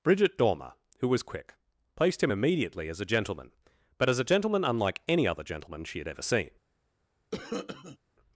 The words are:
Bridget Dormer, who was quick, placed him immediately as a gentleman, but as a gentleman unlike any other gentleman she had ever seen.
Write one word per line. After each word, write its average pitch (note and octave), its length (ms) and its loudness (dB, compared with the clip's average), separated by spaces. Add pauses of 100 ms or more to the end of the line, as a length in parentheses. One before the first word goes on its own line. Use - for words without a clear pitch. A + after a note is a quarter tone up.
Bridget F#3+ 320 4
Dormer, D#2 380 0 (280)
who B2 60 0
was B2 140 2
quick, - 320 -12 (420)
placed F3 280 2
him B2 100 2
immediately G2+ 580 0
as E2 120 -8
a G2+ 40 -2
gentleman, F#2+ 460 -2 (480)
but B2 100 2
as B2+ 120 2
a B2+ 40 0
gentleman G3+ 400 2
unlike A2+ 440 0
any E3 180 2
other D#2+ 160 -2
gentleman D#2 420 -10
she - 140 -10
had D2+ 80 -8
ever D2 160 -10
seen. G#2 280 0 (1900)